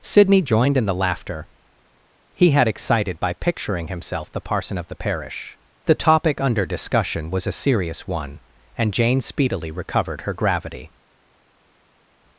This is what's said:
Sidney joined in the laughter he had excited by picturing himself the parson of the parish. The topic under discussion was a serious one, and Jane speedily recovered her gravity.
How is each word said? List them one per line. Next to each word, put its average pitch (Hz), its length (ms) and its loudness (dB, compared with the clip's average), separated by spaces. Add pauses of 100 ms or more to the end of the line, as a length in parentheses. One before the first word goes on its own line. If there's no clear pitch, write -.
Sidney 196 400 6
joined 131 360 4
in 113 100 2
the 95 80 0
laughter 90 520 -2 (840)
he 180 180 6
had 135 160 4
excited 104 520 0
by 90 140 -2
picturing 87 560 -4
himself 87 440 -6
the 104 80 -4
parson 101 380 -4
of 85 100 -6
the - 80 -10
parish. - 640 -8 (300)
The 160 80 6
topic 160 440 2
under 113 240 0
discussion 87 680 -2
was 92 160 -2
a 92 40 -2
serious 98 560 -2
one, 76 320 -6 (380)
and 110 160 0
Jane 123 260 2
speedily 98 520 -2
recovered 87 500 -4
her 98 120 -6
gravity. 87 580 -4 (1500)